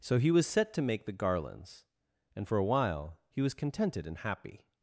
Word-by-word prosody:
So 125 - +2
he 145 +7 +5
was 170 -1 +6
set 215 0 +2
to 165 - 0
make 110 -6 -1
the - - -6
garlands, 90 -7 -4 0.5
and 100 0 -7
for 110 +2 0
a 95 - +3
while 85 - 0
he 135 - -4
was 135 -1 +2
contented 150 - -2
and 80 +1 -9
happy. - - -7
115 Hz, 210 wpm, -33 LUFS, 90-145 Hz, 0.5 s, was